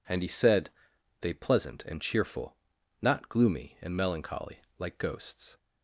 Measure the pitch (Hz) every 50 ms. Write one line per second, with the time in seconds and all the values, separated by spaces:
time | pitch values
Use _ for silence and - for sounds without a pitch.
0 | _ - 90 92 90 87 - - - 117 107 95 - - _ _ _ _ _ _
1 | _ _ _ _ - 87 78 _ - - 131 110 - - 55 - - - 80 82
2 | - - - 110 95 - - - 62 - _ _ _ _ _ _ _ _ _ _
3 | - 123 139 - - _ - 117 120 110 82 67 64 - - _ - 90 90 90
4 | 95 92 87 78 - - - - - - - - _ _ _ _ 90 90 - _
5 | - 90 - - - - - - - - - _ _ _ _ _